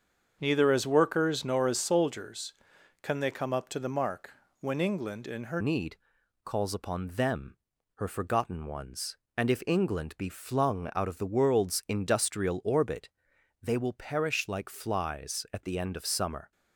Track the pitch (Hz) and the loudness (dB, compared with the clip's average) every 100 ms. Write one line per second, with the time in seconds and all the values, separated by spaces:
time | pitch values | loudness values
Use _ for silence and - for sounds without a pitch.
0 | _ _ _ _ 143 143 143 135 131 143 | _ _ _ _ 2 6 6 6 6 6
1 | 160 165 160 143 127 131 127 120 - 175 | 6 4 2 0 0 2 2 0 2 4
2 | 156 107 104 113 - _ _ - - _ | 4 -2 -12 -10 -12 _ _ -20 -20 _
3 | - 143 135 - 131 127 - 143 127 139 | -4 -2 -2 -2 -2 -2 -2 -6 -4 -2
4 | 123 90 - - _ _ 135 135 185 190 | -2 -4 -14 -20 _ _ -4 0 0 0
5 | 110 104 120 117 120 170 170 156 80 - | -4 -6 -8 -8 -6 -2 0 0 -2 -8
6 | _ _ _ _ - 110 98 98 - 90 | _ _ _ _ -4 -2 -2 -4 -4 -4
7 | 92 92 131 92 67 - _ _ _ - | -4 -2 0 -2 -8 -18 _ _ _ -8
8 | 98 - 90 117 120 85 73 73 67 65 | -6 -4 0 0 0 -6 -6 -8 -10 -10
9 | - - _ - 120 123 - 175 185 92 | -10 -12 _ -2 2 2 2 2 2 0
10 | 80 - 95 - - 131 139 95 85 - | -4 -6 -8 -8 -4 2 2 0 -2 -2
11 | 95 85 98 113 135 120 95 - - 104 | -2 -2 -2 4 6 4 2 -2 -2 -2
12 | 92 110 - 104 95 90 104 143 131 73 | 2 2 2 0 0 0 2 2 2 -4
13 | - _ _ _ _ _ - 120 123 - | -10 _ _ _ _ _ -2 0 0 -4
14 | - 147 160 - - 98 - - 113 101 | -4 0 0 0 -2 -4 -6 -8 -2 0
15 | 82 73 67 - - 98 - 90 92 85 | 0 -4 -6 -8 -6 -8 -4 -2 -2 -4
16 | - - 90 73 - _ _ | -4 -2 -2 -4 -12 _ _